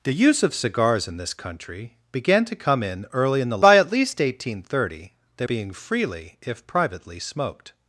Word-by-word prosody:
The 135 - -1
use 290 - +4
of - - +1
cigars 115 -4 0
in 85 -2 -11
this 90 0 -7
country 95 +6 -14
began 185 - +3
to 225 -1 -9
come 140 - 0
in 95 -1 -7
early 135 +1 +1
in 125 -2 -2
the 120 - +2
by 200 0 +11
at 195 +2 +4
least 265 -3 0
eighteen 125 - -3
thirty 80 +4 -5 0.2
they 125 - -4
being 115 -6 -5
freely, 190 - -5
if 120 -1 -10
privately, 160 - -3
smoked. - - -8
120 Hz, 190 wpm, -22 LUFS, -, 0.2 s, by